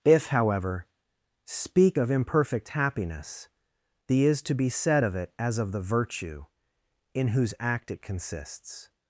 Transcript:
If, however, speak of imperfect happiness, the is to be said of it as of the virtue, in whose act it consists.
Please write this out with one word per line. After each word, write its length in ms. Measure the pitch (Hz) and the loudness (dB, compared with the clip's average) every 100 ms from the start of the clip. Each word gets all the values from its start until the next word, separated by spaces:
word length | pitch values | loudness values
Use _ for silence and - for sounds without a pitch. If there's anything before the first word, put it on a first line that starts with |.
If, 240 | 147 156 - | 6 4 4
however, 600 | 131 110 98 92 92 - _ _ _ _ _ | 2 2 2 -2 -6 -10 _ _ _ _ _
speak 540 | - - - - 185 151 | -10 -8 0 4 6 4
of 140 | 120 | 0
imperfect 580 | 135 123 156 143 117 - | 0 2 0 0 -4 -4
happiness, 800 | 151 139 - 87 78 78 - - _ _ _ _ _ - | -2 -2 -2 -6 -8 -14 -16 -18 _ _ _ _ _ 0
the 180 | 131 | 4
is 160 | 143 147 | 4 2
to 120 | - | -2
be 140 | 131 127 | -2 0
said 360 | - 165 151 | 0 2 2
of 120 | 113 | 2
it 180 | 92 87 - | -2 -6 -4
as 200 | 120 113 | -2 -2
of 140 | 101 | -2
the 80 | 101 | -4
virtue, 640 | 92 117 117 - 85 76 73 _ _ _ _ _ _ | -2 -2 -2 -6 -10 -12 -16 _ _ _ _ _ _
in 160 | 131 131 | -4 0
whose 240 | 120 117 - | 0 0 -2
act 300 | 120 120 - | -4 -4 -6
it 120 | 92 | -10
consists. 880 | - 92 - 82 71 - - - - _ | -6 -8 -6 -10 -10 -16 -16 -18 -20 _